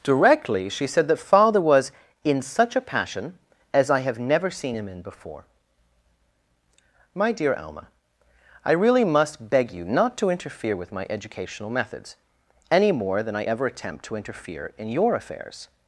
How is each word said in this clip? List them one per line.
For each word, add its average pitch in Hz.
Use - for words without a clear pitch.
Directly 143
she -
said 156
that 151
Father 208
was 139
in 139
such 240
a 254
passion 110
as 139
I 135
have 127
never 151
seen 131
him 107
in 90
before. 82
"My 208
dear 151
Alma, 78
I 135
really 226
must 151
beg 127
you 87
not 175
to 202
interfere 143
with 87
my 95
educational 104
methods, 117
any 196
more 104
than 110
I 107
ever 113
attempt -
to 113
interfere 85
in 107
your 180
affairs." -